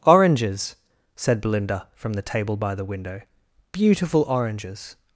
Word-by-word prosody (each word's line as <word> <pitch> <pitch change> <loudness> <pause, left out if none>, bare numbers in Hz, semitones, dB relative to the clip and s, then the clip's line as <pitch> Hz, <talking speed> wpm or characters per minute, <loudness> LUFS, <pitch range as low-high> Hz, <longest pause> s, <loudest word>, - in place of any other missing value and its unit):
"Oranges!" 145 - +6 0.4
said 120 -4 +1
Belinda 100 -3 -2
from 110 - -7
the 100 - -3
table 105 +1 -3
by 100 -1 -3
the 100 0 -6
window. 95 -1 -9 0.5
"Beautiful 185 -6 +3
oranges." 110 -7 -4
105 Hz, 130 wpm, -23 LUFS, 100-130 Hz, 0.5 s, Oranges